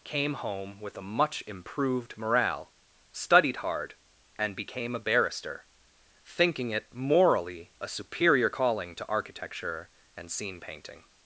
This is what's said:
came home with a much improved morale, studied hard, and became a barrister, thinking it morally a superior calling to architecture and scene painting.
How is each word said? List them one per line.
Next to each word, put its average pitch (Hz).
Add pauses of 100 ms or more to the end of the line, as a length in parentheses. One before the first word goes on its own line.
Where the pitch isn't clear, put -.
came 143
home 101
with 104
a 98
much 113
improved 120
morale, 110 (400)
studied 175
hard, 80 (420)
and 104
became 120
a 117
barrister, 107 (600)
thinking 147
it -
morally 120
a -
superior 139
calling 104
to -
architecture 85 (280)
and 85
scene 95
painting. 78 (220)